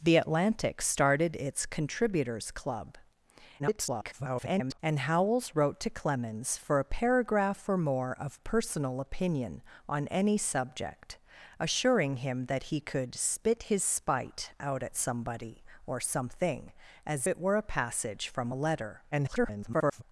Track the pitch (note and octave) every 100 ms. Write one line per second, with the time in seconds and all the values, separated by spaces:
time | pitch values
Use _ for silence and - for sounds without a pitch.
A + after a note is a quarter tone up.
0 | D#3 E3 - D#3+ G3+ A3 - - - -
1 | C#3 C#3 E3+ D#3 C#3 - - - D3 -
2 | A#3 F3+ B2 A2+ - - C#3+ A2+ D2 -
3 | - _ _ - - - C#3+ G#3+ - A#2
4 | - - C3+ B2+ - F#3+ C4 - D#3+ D3+
5 | C3+ E3 G3 B3 - D3+ D3 - A#3 -
6 | D#3+ C3+ A#2 A2 B2 - - C#3+ - -
7 | A#3+ B3+ A3+ G#3+ G3 G3 - F#3+ D3+ C3
8 | B2+ - C#3 - - A3 - E3 C3+ B2+
9 | C#3 - F3+ D3 A2+ D2 - - - D3
10 | F3+ F#3 G#3 G#3 - C#3 C3 - D2+ -
11 | - - - - - - D#3+ - B3+ A#3+
12 | C#3 C3 C3+ B2+ B2 C3+ - D#3 - C#3
13 | B2 - - - A3 A#3 - G3 - -
14 | - C3+ A2+ - - - C#3+ C3+ B2 -
15 | - A#2+ A#2 A#2 A2+ - - - - B2+
16 | - D3+ B2 - F3 B2 - - - -
17 | - D3+ F#3 E3 F3+ G#3 G#3+ - A#2+ -
18 | A#2 G#2 - - A#2+ C3 D#3 D#3 G#2+ -
19 | - D3 C#3 - A#3+ G#2 G#2 B2 D3 -
20 | -